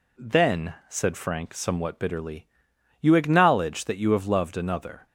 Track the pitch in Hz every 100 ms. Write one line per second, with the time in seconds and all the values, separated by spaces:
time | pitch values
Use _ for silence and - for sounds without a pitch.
0 | _ _ 123 160 165 87 82 - _ -
1 | 95 85 - 82 82 - - 87 85 -
2 | 92 85 80 78 _ _ _ _ _ _
3 | 147 165 147 165 175 120 80 - - 95
4 | 107 104 98 101 82 90 87 87 - -
5 | _